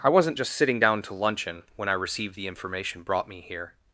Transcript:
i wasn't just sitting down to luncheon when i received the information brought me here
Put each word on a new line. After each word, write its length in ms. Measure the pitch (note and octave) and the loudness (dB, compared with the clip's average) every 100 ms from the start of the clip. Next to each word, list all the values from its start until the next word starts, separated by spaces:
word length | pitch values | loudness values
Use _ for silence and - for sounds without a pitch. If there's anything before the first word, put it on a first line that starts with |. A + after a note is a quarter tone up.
i 60 | C3+ | 6
wasn't 280 | F3+ E3 | 6 4
just 180 | C#3 B2 | -2 -6
sitting 260 | - C#3 A#2+ | 2 2 6
down 240 | A2 G#2+ | 4 4
to 120 | - | -2
luncheon 480 | F#2+ G#2+ G#2+ - E2+ _ | 0 0 0 -8 -10 _
when 140 | - G2 | -6 -2
i 40 | |
received 440 | F#2+ F#2 - G#2 | -2 -2 -4 -8
the 120 | F#2+ F#2+ | -8 -10
information 560 | F2+ F#2+ F#2 F#2+ F2+ | -8 -8 -6 -6 -10
brought 260 | E2+ F#2 G2 | -2 -2 -2
me 100 | F#2 | -12
here 360 | - F2 F2 _ _ | -12 -10 -10 _ _